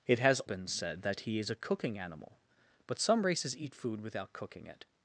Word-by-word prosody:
It 125 -1 +6
has 135 +1 +7
been 95 -3 -7
said 90 +1 -2
that 100 -1 -1
he 110 -3 -2
is 110 +1 -2
a - - -1
cooking 120 - -2
animal; 85 -5 -10 0.5
but - - -4
some 220 -1 +5
races 150 -8 +2
eat 150 -3 -9
food 110 -4 -5
without 110 +1 -7
cooking - - -11
it. - - -16
115 Hz, 215 wpm, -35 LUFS, 100-135 Hz, 0.5 s, has